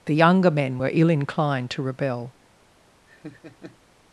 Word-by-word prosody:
The 155 -3 -1
younger 180 +3 +5
men 135 -3 -3
were 130 +1 -2
ill 165 0 +4
inclined 140 -4 -2
to - - -6
rebel. 130 -2 -6
140 Hz, 115 wpm, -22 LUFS, 130-165 Hz, -, younger